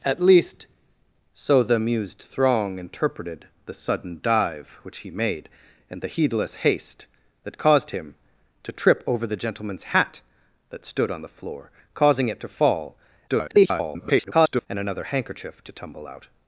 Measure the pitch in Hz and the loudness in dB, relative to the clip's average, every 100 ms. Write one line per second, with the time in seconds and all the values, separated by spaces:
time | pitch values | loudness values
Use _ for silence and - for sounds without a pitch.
0 | 139 135 180 185 - - - _ _ _ | -2 2 6 6 6 -12 -20 _ _ _
1 | _ _ _ - - 139 110 117 113 117 | _ _ _ -14 2 4 4 2 2 0
2 | 98 - - - 131 120 101 92 87 - | -2 -10 -12 0 2 2 0 -6 -12 -4
3 | 151 - 85 82 - _ - - - 101 | -4 -4 -10 -10 -14 _ -14 -8 -4 -4
4 | 90 82 117 113 92 78 71 - 92 - | -4 -4 2 2 2 -4 -16 -18 -16 -14
5 | 98 87 113 82 - _ _ _ _ 92 | -12 -4 -4 -4 -10 _ _ _ _ -10
6 | 95 - 147 110 90 - 151 98 - - | -6 0 0 0 -4 0 0 0 -6 -16
7 | - _ _ _ 104 - 151 147 - 98 | -20 _ _ _ -16 0 4 4 2 -10
8 | 78 - _ _ _ _ - - 196 - | -10 -18 _ _ _ _ -14 2 4 4
9 | - 117 110 104 117 104 104 95 - 185 | 0 -2 -2 -4 -4 -6 -8 -8 0 0
10 | - - _ _ _ _ _ - - - | 0 -8 _ _ _ _ _ -14 -8 -2
11 | 107 85 78 - 95 71 - _ _ - | -2 -4 -10 -12 -10 -10 -14 _ _ 2
12 | 147 131 123 101 110 - 147 87 73 _ | 4 4 0 -4 -12 0 2 2 -6 _
13 | _ _ _ 123 78 208 190 87 82 73 | _ _ _ -2 4 4 4 2 -2 -6
14 | - 131 - 160 160 123 _ 101 101 90 | 0 0 2 2 4 2 _ -4 -4 -4
15 | 82 135 120 98 85 - - - 82 76 | -4 -4 -4 -10 -12 -14 -20 -14 -14 -12
16 | 73 67 - _ | -14 -16 -20 _